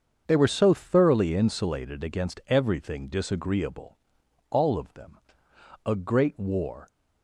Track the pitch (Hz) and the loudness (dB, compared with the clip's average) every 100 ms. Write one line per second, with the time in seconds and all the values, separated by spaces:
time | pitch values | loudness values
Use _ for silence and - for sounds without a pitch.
0 | _ _ - 156 139 - 202 175 - 180 | _ _ 0 2 4 4 4 4 2 4
1 | 175 120 87 87 107 - 95 71 65 73 | 6 4 2 2 2 0 -4 -4 -8 -8
2 | 80 92 90 - - 131 127 82 - 73 | -6 -4 -6 -8 0 0 2 -2 -4 -10
3 | 69 95 - 92 92 98 76 - - _ | -6 -6 -4 -4 -2 -2 -2 -8 -20 _
4 | _ _ _ _ _ 127 156 95 - - | _ _ _ _ _ -2 0 -2 -8 -18
5 | - - _ _ _ _ - - - 104 | -20 -20 _ _ _ _ -20 -10 -6 -6
6 | 90 117 147 - 98 95 73 62 - _ | 0 0 0 -2 -4 -2 -4 -10 -20 _
7 | _ _ | _ _